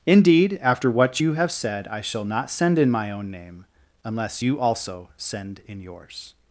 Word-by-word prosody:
Indeed, 185 +1 +6
after 125 0 +2
what 125 +3 +2
you 155 0 +1
have 170 +1 0
said, 105 -12 -5
I 105 0 -8
shall 105 +1 -5
not 110 +2 -4
send 170 -1 +1
in 140 -4 +4
my 110 -3 -2
own 100 -1 -9
name 90 0 -17 0.4
unless 110 0 -6
you 130 +4 -1
also 110 -7 -3
send 100 +2 -8
in 100 -3 -14
yours.' 90 -4 -16
115 Hz, 185 wpm, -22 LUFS, 100-145 Hz, 0.4 s, Indeed